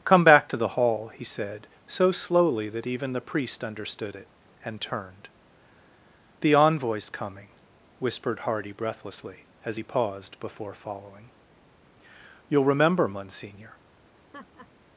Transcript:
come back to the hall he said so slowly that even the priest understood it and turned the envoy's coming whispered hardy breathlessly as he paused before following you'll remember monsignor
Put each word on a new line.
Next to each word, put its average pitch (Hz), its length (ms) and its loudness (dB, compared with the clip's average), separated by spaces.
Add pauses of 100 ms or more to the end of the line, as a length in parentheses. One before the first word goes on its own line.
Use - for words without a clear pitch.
come 180 200 6
back 156 260 8
to 131 80 -4
the 113 120 0
hall 113 400 0
he - 140 -16
said 110 440 -10 (180)
so 185 260 2
slowly 165 580 2
that 113 180 -8
even 127 260 -4
the 123 80 -4
priest - 420 -6
understood 107 520 -10
it 98 160 -20 (340)
and 110 160 -8
turned 98 480 -10 (1080)
the 147 160 4
envoy's 143 540 2
coming 101 500 -12 (380)
whispered 117 440 -4
hardy 104 300 -4
breathlessly 107 760 -10 (160)
as 110 120 -6
he 110 80 -6
paused 98 560 -4
before 101 360 -12
following 101 580 -14 (1120)
you'll 143 180 2
remember 151 420 4
monsignor 101 720 -12 (1160)